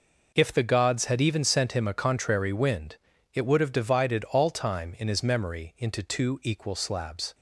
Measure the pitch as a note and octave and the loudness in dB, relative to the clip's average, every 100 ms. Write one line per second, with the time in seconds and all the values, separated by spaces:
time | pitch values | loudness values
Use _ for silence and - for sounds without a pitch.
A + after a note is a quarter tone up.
0 | _ _ _ - D3+ - A#2 B2 B2 B2 | _ _ _ 2 4 2 4 4 4 2
1 | - B2 D3+ D#3 C3+ D3 B2+ B2+ G#2+ G2 | 0 2 2 2 2 2 2 0 0 0
2 | C3 C3 - G#2 G2 G2+ C#3 G2 D#2 - | 0 0 0 0 0 0 0 -2 -8 -16
3 | _ _ _ - B2 D3+ D3+ B2+ A2 B2+ | _ _ _ -4 2 2 2 -2 2 2
4 | C3 A2+ - C3 D#3+ - A#2 F#2 E2+ F2+ | 2 -2 0 2 2 0 -4 -4 -6 -6
5 | A2 G2+ A#2+ B2 F2+ E2+ D#2+ _ A#2 G#2 | -2 0 0 0 -2 -6 -10 _ -6 -6
6 | F#2 - B2+ C3 A#2+ G#2+ - F#2+ - F#2+ | -6 -2 -2 -2 -6 -6 -6 -6 -6 -6
7 | D#2+ E2 - - | -8 -10 -12 -10